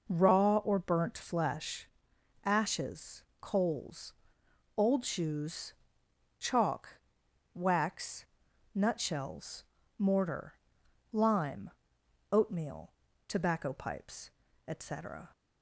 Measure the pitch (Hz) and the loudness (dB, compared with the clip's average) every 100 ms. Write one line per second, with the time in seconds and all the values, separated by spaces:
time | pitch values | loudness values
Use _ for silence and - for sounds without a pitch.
0 | - 170 185 190 202 208 - 196 - 170 | -4 4 6 8 6 4 2 0 2 2
1 | 170 - - 170 151 156 - - - _ | 2 -4 -4 -2 0 -2 -8 -10 -14 _
2 | _ _ _ _ 202 208 208 - 135 160 | _ _ _ _ 0 2 2 -2 -4 -8
3 | - - _ _ - 202 180 151 - - | -16 -20 _ _ -2 2 2 0 -6 -14
4 | - _ _ _ _ _ _ - 214 269 | -18 _ _ _ _ _ _ 2 4 4
5 | - - 160 151 151 - - _ _ _ | 0 -2 -2 -2 -4 -8 -14 _ _ _
6 | _ _ _ _ - 247 180 123 - - | _ _ _ _ 0 2 2 0 -10 -20
7 | _ _ _ _ _ - 180 175 160 - | _ _ _ _ _ -2 2 4 2 -4
8 | - - - _ _ _ _ 196 208 240 | -12 -12 -18 _ _ _ _ 0 0 0
9 | - 147 135 196 - - _ _ _ - | -4 -4 -6 -10 -14 -16 _ _ _ -2
10 | 196 196 180 139 - _ _ _ _ _ | 2 2 0 -4 -8 _ _ _ _ _
11 | _ 220 220 208 147 101 - _ _ _ | _ 0 2 2 -2 -6 -14 _ _ _
12 | _ _ _ 208 - 170 151 78 - _ | _ _ _ 2 2 -2 -6 -10 -14 _
13 | _ _ - 196 175 165 139 131 - 73 | _ _ -6 0 0 0 -4 -6 -8 -8
14 | - - - _ _ _ - 160 - 151 | -12 -16 -18 _ _ _ -12 -12 -8 -10
15 | 160 - 180 _ _ _ | -10 -14 -16 _ _ _